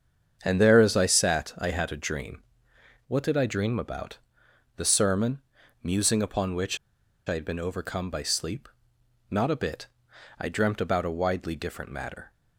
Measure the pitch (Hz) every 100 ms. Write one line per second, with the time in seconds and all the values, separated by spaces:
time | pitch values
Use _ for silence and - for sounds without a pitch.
0 | _ _ _ _ 95 92 107 113 107 98
1 | 92 - 95 80 - - 90 85 82 73
2 | - 73 58 - _ _ _ _ - _
3 | _ 131 160 143 123 98 107 117 - 69
4 | - - _ _ _ _ _ - - -
5 | 101 95 117 139 _ _ _ _ 85 95
6 | 101 110 104 - 95 90 95 - _ _
7 | _ _ - 82 78 85 87 90 - 92
8 | 90 78 - - 80 113 - _ _ _
9 | _ _ _ 95 131 156 82 - - _
10 | _ - - - 87 - 107 104 90 92
11 | 87 82 90 92 - 80 85 - - 69
12 | 64 - - _ _